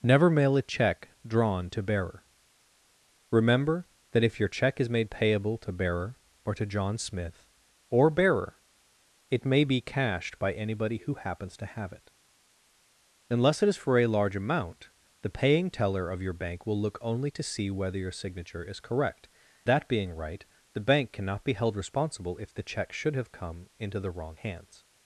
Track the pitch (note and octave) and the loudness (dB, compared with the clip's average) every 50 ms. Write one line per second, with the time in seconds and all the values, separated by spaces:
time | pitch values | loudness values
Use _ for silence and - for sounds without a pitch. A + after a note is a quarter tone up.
0 | - A#2+ C3 C#3+ F3 F3 D#3+ D3 C#3 C3+ C#3 C#3 - - - - A#2+ G2+ F2 _ | 6 6 6 8 8 6 6 6 4 6 4 2 0 0 0 2 4 2 2 _
1 | - _ _ _ - A#2+ A2 A#2 A#2 G#2+ F#2+ F2+ F2+ F2+ - A2 G2 G2+ G#2+ G2+ | -8 _ _ _ -10 0 2 2 4 4 0 -2 -4 -4 -6 -6 -2 0 0 0
2 | F2+ E2 - - _ _ _ _ _ _ _ _ _ _ _ _ _ _ _ _ | -2 -4 -8 -14 _ _ _ _ _ _ _ _ _ _ _ _ _ _ _ _
3 | _ _ _ _ _ _ A#2 A2+ A2+ A#2 A#2+ B2+ C#3+ D3+ D#3+ F3+ F3 _ _ _ | _ _ _ _ _ _ 4 4 6 6 4 4 4 0 0 -2 -4 _ _ _
4 | _ _ - A#2 A#2 A2+ - - G#2+ G2 - - C3 C3+ - - C3 A#2 A#2 A#2 | _ _ 2 2 2 2 2 0 -2 -2 0 0 0 0 2 0 -2 0 0 0
5 | A2+ G#2+ - - A2 G#2+ G#2+ G#2 G2 G#2+ A2+ - - - F#2 F2+ F#2+ F2 F2 F2 | -2 -2 -2 0 2 2 2 2 0 -2 -4 -4 -6 -8 -4 -2 0 0 0 -2
6 | F2+ A2 B2+ _ _ _ _ _ _ A2 G#2 - A2 G2+ G2+ G#2 F#2+ G2 G#2+ A2+ | -4 -6 -8 _ _ _ _ _ _ -6 -4 -2 -4 -2 -2 -2 -2 -2 -4 -4
7 | - - - F2+ E2+ E2 - _ _ _ _ _ _ _ _ _ _ _ B2 A#2+ | -6 -6 -6 -6 -6 -8 -10 _ _ _ _ _ _ _ _ _ _ _ 4 6
8 | C#3 D#3+ D3+ E3 F#3 F#3+ D3+ G2+ - - - _ _ _ _ _ _ _ _ _ | 6 6 6 4 4 4 4 2 0 -4 -12 _ _ _ _ _ _ _ _ _
9 | _ _ _ _ _ _ C3 B2 - C3+ C3 C#3+ D3+ C3+ C3 B2+ - - - C#3 | _ _ _ _ _ _ -2 0 2 4 4 4 4 4 2 0 0 -2 -2 -2
10 | C3+ A#2 F#2+ E2+ - - - _ G2+ G2 - G2+ G#2+ G#2+ A2 G#2+ A2 A2 A#2 G#2+ | 0 0 -2 -4 -6 -10 -8 _ -2 -2 -2 -2 -4 -4 -2 -2 -2 -4 -4 -4
11 | - - C#3+ - - G2 F2 - G2+ F2+ - - - - - A#2 G#2 F2+ - - | -4 -6 -6 -6 -6 -8 -6 -6 -8 -12 -10 -12 -12 -12 -8 -10 -10 -10 -10 -16
12 | _ - _ _ _ _ _ _ _ _ _ _ _ _ _ _ _ _ _ _ | _ -20 _ _ _ _ _ _ _ _ _ _ _ _ _ _ _ _ _ _
13 | _ _ _ _ _ _ A#2+ A#2+ A#2+ C#3+ D#3 - G#3 G#3 F#3+ - - C#3 B2+ A#2+ | _ _ _ _ _ _ 0 4 4 4 4 4 2 2 2 0 0 2 4 4
14 | A#2+ A2+ G#2+ G#2 G#2 G2+ F#2+ G2 F#2+ A2+ E3 E3+ G2 E2+ - _ - - _ _ | 4 4 4 2 2 2 0 -4 -4 -2 -2 -2 -4 -6 -10 _ -20 -20 _ _
15 | _ _ _ _ - - - - C3 C#3 D3 E3 F#3 F3+ - - G#2+ G2 G2 F#2+ | _ _ _ _ -10 -8 -4 0 2 4 4 4 2 -2 -2 -2 -2 0 0 -2
16 | F2+ E2+ F#2+ F2+ F#2+ F#2 F2 E2+ F#2 E2+ F2 F2 - A2 G#2 G#2 G#2 G#2 - - | -2 -4 -4 -4 -4 -6 -6 -6 -6 -8 -8 -6 -4 -2 -2 0 -2 -2 -4 -4
17 | - A#2 A2+ A#2+ C#3 D3 _ - D3+ - - - G2+ G2 G2 G2 G2 F#2+ F#2 G2 | -4 -4 -2 -2 -4 -4 _ -6 -8 -6 -4 -4 -4 -2 -2 -2 -4 -4 -4 -4
18 | F#2 F#2 - - - G2 F2+ F#2 F2 - - E2+ F2 G2 G2 - - - A#2+ C3 | -6 -6 -8 -8 -10 -8 -8 -8 -12 -10 -10 -12 -10 -10 -12 -14 -8 -4 -2 0
19 | C#3+ A2 - _ - _ _ _ _ _ _ _ _ A#2+ B2+ D3 - _ B2+ A2 | 0 -2 -4 _ -20 _ _ _ _ _ _ _ _ 2 2 2 2 _ -2 -2
20 | G2 F2+ E2 D#2+ D#2+ D2+ E2+ - - _ _ _ _ _ _ - G2+ C3 C#3 D3 | -2 -4 -6 -8 -8 -8 -10 -12 -14 _ _ _ _ _ _ -4 2 2 2 2
21 | C3 - - - G2 F#2+ G2 G2+ _ C#3 A#2+ - A#2 A2+ G2+ G2+ F#2 - - C3+ | 2 -2 -6 -6 -4 -4 -4 -4 _ -4 -2 0 0 -2 0 -2 -8 -4 -4 -4
22 | D3+ D#3 - - F#2 F2 F2 - G#2+ - _ - F#2+ - - A2 F#2 - - - | -4 -4 -6 -8 -8 -8 -8 -8 -12 -12 _ -12 -10 -8 -6 -6 -6 -6 -8 -6
23 | - D#3 D3 C3 A#2+ - - - F#2 E2+ D#2+ E2+ F#2 _ _ _ A2 G2+ A2+ G#2 | -4 -4 -2 -4 -6 -6 -10 -10 -10 -10 -10 -12 -16 _ _ _ -10 -6 -6 -6
24 | F#2+ G2 E2+ F2 D#2+ D#2+ E2 - - A2 F#2+ - - _ - - _ _ _ _ | -6 -6 -6 -8 -10 -10 -12 -10 -10 -10 -10 -10 -16 _ -20 -20 _ _ _ _
25 | _ | _